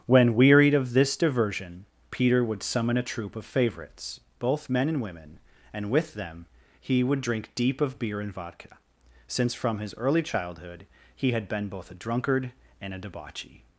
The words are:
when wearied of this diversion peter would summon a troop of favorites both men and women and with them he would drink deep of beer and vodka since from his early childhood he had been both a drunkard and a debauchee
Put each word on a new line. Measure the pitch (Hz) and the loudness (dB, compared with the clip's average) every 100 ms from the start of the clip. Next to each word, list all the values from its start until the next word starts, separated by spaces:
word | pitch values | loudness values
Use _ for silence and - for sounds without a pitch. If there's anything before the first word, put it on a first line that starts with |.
when | - 127 120 | 8 6 8
wearied | 110 135 143 143 | 6 8 8 8
of | 143 127 | 4 2
this | 120 139 | 2 2
diversion | - 160 123 104 98 90 87 101 _ _ | 2 0 2 -2 -2 -10 -14 -18 _ _
peter | - 123 123 | 0 2 4
would | 117 101 | 2 -4
summon | - 123 117 123 | -4 -2 0 0
a | |
troop | 120 - 101 | -2 -6 -8
of | 110 | -10
favorites | - 135 120 87 73 - - - _ _ | -4 0 0 -2 -16 -14 -14 -16 _ _
both | 120 147 - | -2 -2 -2
men | 127 147 | -2 0
and | 156 | -2
women | 107 85 76 76 _ _ - | -6 -10 -18 -20 _ _ -12
and | 104 104 | -8 0
with | 135 165 | 0 0
them | 107 90 82 85 - _ _ | -10 -10 -12 -18 -20 _ _
he | - 127 | -2 0
would | 123 139 | 2 0
drink | 123 110 104 | -2 -4 -6
deep | - 120 131 | -2 -2 0
of | 139 131 | -2 -2
beer | 110 104 | -6 -4
and | 104 | -6
vodka | 92 87 - - - _ _ _ - - | -8 -12 -14 -20 -20 _ _ _ -20 -8
since | - 120 | -2 -2
from | - 120 107 | 0 -2 -2
his | 104 - | -6 -4
early | 127 165 | 0 0
childhood | 156 104 87 82 87 85 - _ - - | 0 -4 -4 -10 -12 -14 -18 _ -20 -4
he | 131 | 0
had | 117 98 | 0 -2
been | 104 101 | -4 -4
both | 95 - | -8 -12
a | |
drunkard | 90 117 120 120 131 127 _ _ _ | -12 -4 -2 0 -2 -2 _ _ _
and | 98 | -10
a | 95 | -8
debauchee | 98 82 73 - - 64 _ | -10 -12 -12 -14 -16 -20 _